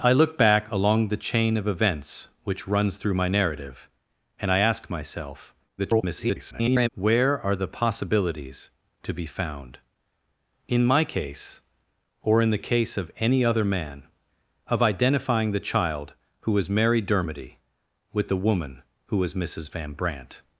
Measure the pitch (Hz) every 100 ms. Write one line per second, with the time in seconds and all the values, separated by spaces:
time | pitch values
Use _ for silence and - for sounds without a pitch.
0 | 123 131 156 - 110 107 - 104 101 110
1 | 107 101 - 117 113 110 101 92 107 78
2 | 69 - - _ - 92 - 101 104 -
3 | 104 92 92 101 90 73 69 64 - _
4 | _ _ _ _ 95 95 110 110 - 85
5 | 76 - 73 69 - _ _ - 98 110
6 | 90 82 113 101 - - 117 127 120 -
7 | 104 117 135 143 98 98 90 - 117 110
8 | 95 107 90 80 67 67 - _ _ _
9 | - 87 80 - 85 71 65 62 _ _
10 | _ _ _ _ _ _ - 123 123 139
11 | 160 95 71 71 - - _ _ _ _
12 | _ _ 110 113 113 104 - 120 110 -
13 | 90 - 113 131 120 113 101 95 78 71
14 | - _ _ _ _ _ - 113 117 92
15 | 123 139 - 117 107 101 - 113 85 76
16 | 73 - _ _ - 101 87 101 113 117
17 | 98 101 85 76 67 - _ _ _ _
18 | _ 107 - 95 101 98 71 65 _ _
19 | _ 101 90 90 87 - 73 85 76 73
20 | 87 69 67 - _